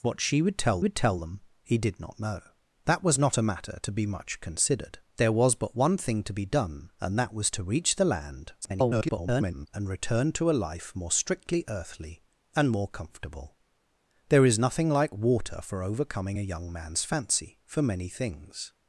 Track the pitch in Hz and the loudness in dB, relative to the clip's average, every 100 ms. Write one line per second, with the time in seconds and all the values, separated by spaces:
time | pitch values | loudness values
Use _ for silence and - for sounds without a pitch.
0 | 120 - - 143 180 196 - 117 202 - | -2 -2 0 2 2 2 2 4 0 2
1 | 117 92 82 98 - _ - 117 107 90 | 2 2 -4 -10 -14 _ -2 0 0 -4
2 | 85 - 107 104 - _ _ _ - 170 | -14 -8 -6 -6 -12 _ _ _ 0 2
3 | 185 147 139 120 110 - - 90 - 104 | 2 4 2 2 0 -2 -8 -8 -4 -2
4 | 104 95 - - - 80 - 135 67 - | -2 -4 -8 -10 -8 -2 0 0 -2 -16
5 | _ - 113 110 127 - 107 117 143 190 | _ 2 2 6 4 2 -2 2 2 2
6 | - 107 - 101 98 143 95 71 82 _ | 0 -2 -2 -6 0 0 0 -6 -14 _
7 | 90 104 123 110 101 - 92 131 170 - | -2 0 0 -2 -4 -2 -2 0 0 2
8 | 190 90 71 67 - - - 95 123 117 | 2 2 -6 -12 -16 -16 -8 0 2 2
9 | - - 87 123 98 67 73 101 98 95 | 0 -2 0 0 0 -4 -10 -6 -6 -4
10 | - 117 147 151 165 143 82 85 - 92 | 0 2 2 2 2 2 0 -6 -10 -8
11 | 85 - - 185 - 175 - 104 - - | -2 -2 0 -4 -2 -4 -4 -8 -10 -12
12 | 82 87 _ _ _ 151 147 104 101 - | -14 -14 _ _ _ 2 4 2 -2 -6
13 | 80 - 90 80 76 _ _ _ _ _ | -12 -12 -12 -12 -16 _ _ _ _ _
14 | _ _ _ 143 131 110 123 - 160 143 | _ _ _ 8 8 6 2 2 2 4
15 | 151 101 113 120 - 90 - 95 92 110 | 2 2 2 2 0 -6 -8 -6 -4 -2
16 | 147 107 95 101 98 85 87 85 80 82 | -2 -2 -4 -4 -4 -6 -8 -10 -6 -6
17 | - 160 123 - 78 _ _ - 139 92 | -2 -4 -2 -4 -4 _ _ 0 0 0
18 | 90 - 123 76 73 - - _ | -6 -6 -6 -6 -14 -14 -14 _